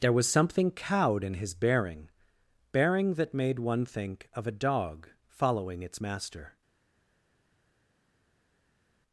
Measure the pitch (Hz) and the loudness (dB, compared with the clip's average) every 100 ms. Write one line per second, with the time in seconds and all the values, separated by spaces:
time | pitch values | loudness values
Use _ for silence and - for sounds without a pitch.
0 | 123 120 120 156 165 - 185 - - 196 | 4 4 4 4 4 2 0 -2 -2 2
1 | 147 104 98 92 101 87 113 127 92 78 | 4 2 -2 -4 -6 0 2 2 0 -8
2 | 78 _ _ _ _ _ _ 131 160 190 | -16 _ _ _ _ _ _ 2 2 2
3 | 196 160 156 135 131 127 120 117 123 110 | 0 0 -2 0 0 0 0 0 -2 -4
4 | 101 95 - - 113 104 135 135 87 78 | -8 -10 -10 -8 -6 -2 0 0 -4 -8
5 | 82 _ _ - 135 110 92 90 90 - | -20 _ _ -2 0 0 -4 -8 -10 -8
6 | 104 101 - 87 76 _ _ _ _ _ | -6 -6 -8 -14 -18 _ _ _ _ _
7 | _ _ _ _ _ _ _ _ _ _ | _ _ _ _ _ _ _ _ _ _
8 | _ _ _ _ _ _ _ _ _ _ | _ _ _ _ _ _ _ _ _ _
9 | _ | _